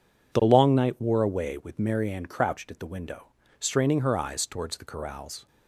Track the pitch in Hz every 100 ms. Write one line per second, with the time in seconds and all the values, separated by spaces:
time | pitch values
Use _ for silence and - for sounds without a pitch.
0 | _ _ _ 127 110 123 139 135 127 -
1 | 113 113 107 92 76 71 - - 107 110
2 | 107 95 87 - 113 82 - - 82 92
3 | 85 - - _ _ _ - 135 135 151
4 | 131 104 69 69 - 90 82 - - 80
5 | 73 69 71 - _ _